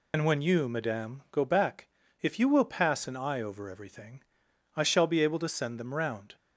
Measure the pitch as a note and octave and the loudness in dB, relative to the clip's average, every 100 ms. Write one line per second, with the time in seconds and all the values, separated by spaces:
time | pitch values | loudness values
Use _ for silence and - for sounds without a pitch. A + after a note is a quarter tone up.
0 | _ D#3 D3+ D3 D3+ F3+ C3 A#2 A2+ A2+ | _ 0 2 2 2 2 2 -2 -2 -4
1 | A2 C3+ _ - C3+ F3+ E3 - _ _ | -6 -12 _ -2 2 2 2 -4 _ _
2 | _ _ D#3 - B3+ C#4+ - - E3+ - | _ _ -4 0 4 4 2 2 2 2
3 | - B2+ C3+ C3+ G#2+ G2 G2+ F#2+ G2+ - | -4 -6 -4 -4 -6 -8 -12 -12 -16 -16
4 | G#2 C3+ _ _ _ _ _ - D3+ F#3 | -18 -20 _ _ _ _ _ -2 2 4
5 | E3 E3 D3+ D#3 E3 - B2 A#2 A#2+ C#3+ | 4 4 2 2 -4 -4 -6 -6 -8 -4
6 | D#3+ G#2+ G2+ - _ | -4 -6 -14 -20 _